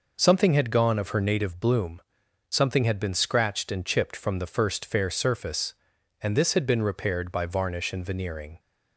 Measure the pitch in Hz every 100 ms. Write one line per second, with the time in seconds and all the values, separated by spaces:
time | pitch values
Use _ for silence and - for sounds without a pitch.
0 | _ - - 185 190 147 123 117 117 107
1 | 101 107 101 104 101 87 117 123 87 82
2 | _ _ _ _ _ - 139 139 117 101
3 | 104 92 - 120 110 - - 95 87 -
4 | - - - 95 104 - 104 - - 110
5 | 95 - 131 117 87 76 - - _ _
6 | _ _ 104 107 170 180 127 120 104 95
7 | 104 90 87 87 87 95 92 87 - 98
8 | 90 92 90 78 76 82 _ _ _